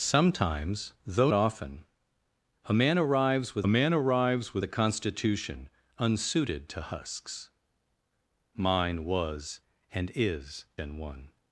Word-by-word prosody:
Sometimes 100 - +2
though 120 +8 +3
often 100 -10 0 0.8
a - - -2
man 140 +10 +5
arrives 135 -5 +2
with 105 -2 -2
man 130 +10 +5
arrives 125 -5 +2
with 95 -1 -1
a 95 - -2
constitution 105 - -2 0.3
unsuited 110 - 0
to - - -8
husks. - - -9 1.0
Mine 90 -3 0
was 80 -4 -4 0.3
and 90 -1 -4
is 75 - -3
an 75 -1 -8
one." 70 -2 -12
105 Hz, 110 wpm, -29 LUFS, 80-125 Hz, 1.0 s, man